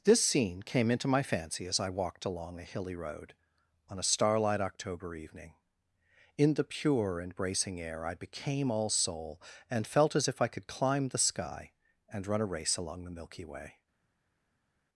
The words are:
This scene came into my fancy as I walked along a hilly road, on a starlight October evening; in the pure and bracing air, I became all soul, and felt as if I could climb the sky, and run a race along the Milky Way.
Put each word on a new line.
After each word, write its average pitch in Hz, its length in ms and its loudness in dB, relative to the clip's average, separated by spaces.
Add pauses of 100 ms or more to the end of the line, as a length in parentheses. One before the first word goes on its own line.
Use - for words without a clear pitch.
This 226 200 8
scene 98 400 2
came 117 260 4
into 120 180 0
my 135 140 4
fancy 87 460 -4
as 90 120 0
I 98 100 -2
walked 92 360 -4
along 87 340 -6
a 87 40 -12
hilly 92 320 -6
road, 82 400 -10 (520)
on 98 120 -10
a 87 40 -4
starlight 107 560 4
October 92 540 -6
evening; 80 420 -14 (840)
in 147 160 6
the 143 80 2
pure 107 560 2
and 90 160 -8
bracing 95 440 -2
air, 82 240 -6
I 85 120 -4
became 139 560 -2
all 107 180 2
soul, 80 500 -2 (300)
and 113 160 0
felt 151 300 4
as 151 120 2
if - 140 -2
I 120 60 4
could - 180 -8
climb 135 440 0
the 123 100 -2
sky, 78 540 -2 (360)
and 98 160 -6
run 104 160 2
a 110 40 4
race 82 320 -2
along 87 260 -6
the 90 80 -10
Milky 85 340 -12
Way. 71 360 -14 (1160)